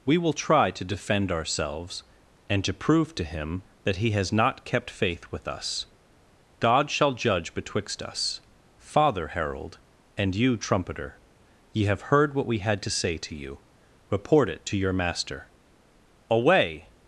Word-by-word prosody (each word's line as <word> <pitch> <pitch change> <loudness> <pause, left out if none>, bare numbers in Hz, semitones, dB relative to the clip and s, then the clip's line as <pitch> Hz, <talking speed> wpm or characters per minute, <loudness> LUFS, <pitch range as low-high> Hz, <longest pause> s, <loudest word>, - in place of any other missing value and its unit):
We 145 +6 +5
will 165 -3 +1
try 150 - +4
to 95 - -8
defend 100 0 -1
ourselves, 80 +1 -3 0.5
and 100 -2 +1
to 100 - 0
prove 155 - +2
to - - -3
him 80 +2 -7 0.2
that 100 -2 0
he 115 +3 +1
has 100 -4 0
not 110 +1 +2
kept - - -2
faith 85 0 -3
with - - -10
us. - - -4 0.7
God 130 +6 +4
shall 145 -1 +3
judge 90 -8 0
betwixt - - -5
us. - - -2 0.4
Father - - +2
herald, - - -6 0.4
and 95 -3 0
you, 120 +2 +3
trumpeter, 100 -2 -3 0.5
ye 110 -2 +1
have 100 -1 0
heard 145 +1 +4
what 140 -2 -1
we 115 -1 -1
had 105 0 -1
to 110 - -4
say 85 -5 0
to 80 - -9
you; 70 -1 -12 0.5
report - - +4
it - - -9
to 105 - -1
your 95 -1 0
master. 90 -3 -3 0.8
Away!" 85 -9 +4
100 Hz, 160 wpm, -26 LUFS, 90-120 Hz, 0.8 s, We